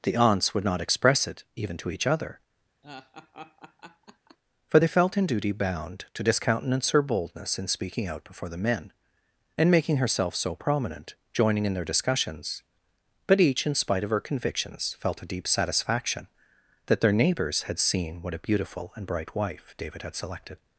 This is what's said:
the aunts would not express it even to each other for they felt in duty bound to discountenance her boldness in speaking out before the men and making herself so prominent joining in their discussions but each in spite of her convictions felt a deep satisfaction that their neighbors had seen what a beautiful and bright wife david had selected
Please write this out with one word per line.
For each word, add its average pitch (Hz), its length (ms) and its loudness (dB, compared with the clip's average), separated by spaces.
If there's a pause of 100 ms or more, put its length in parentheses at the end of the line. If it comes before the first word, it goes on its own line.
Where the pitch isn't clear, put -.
the 87 120 0
aunts 110 400 4
would 98 80 0
not 90 180 0
express - 460 4
it - 160 -12 (120)
even 98 220 -6
to 87 140 -6
each 92 160 -2
other 156 320 -2 (2250)
for 156 120 8
they 160 80 6
felt 180 300 2
in 196 80 2
duty 104 260 0
bound 92 640 -4
to 107 100 -6
discountenance 123 680 0
her 147 140 4
boldness 98 560 -4
in 92 80 -6
speaking 95 400 -4
out 78 160 -8
before - 260 -10
the 85 80 -8
men 113 340 -2 (640)
and 165 120 6
making 160 280 4
herself 107 380 0
so 85 200 -2
prominent 107 600 -2 (180)
joining 107 320 4
in 98 80 0
their 90 100 -2
discussions - 800 -4 (640)
but 190 140 6
each 139 240 2
in 147 100 0
spite 95 280 0
of 104 60 -4
her 107 120 2
convictions - 800 -4
felt 90 220 -2
a 87 60 -12
deep 90 180 -6
satisfaction 98 840 -2 (580)
that - 160 4
their 107 100 6
neighbors 107 520 2
had - 140 -6
seen 85 440 -2
what 87 120 -6
a 82 60 -8
beautiful 98 560 -2
and 101 100 -8
bright 80 300 -6
wife 98 420 -6
david 80 240 -10
had 80 140 -10
selected - 440 -10 (180)